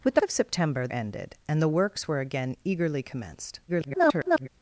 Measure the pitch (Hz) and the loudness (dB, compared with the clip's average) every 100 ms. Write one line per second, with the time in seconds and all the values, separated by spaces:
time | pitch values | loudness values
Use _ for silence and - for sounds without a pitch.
0 | 262 302 196 - - - 160 131 127 120 | 4 4 2 0 -2 0 0 0 -2 -4
1 | 107 - - - - 156 156 160 202 - | -4 -6 -12 -12 -2 2 2 4 2 -2
2 | - 143 135 135 127 127 185 180 170 147 | -4 -2 -2 -4 -4 -4 -4 0 0 -2
3 | - 131 92 69 - - - 170 139 339 | -6 -10 -10 -12 -16 -16 -4 -4 -2 4
4 | 330 175 359 320 131 _ | 4 4 0 0 0 _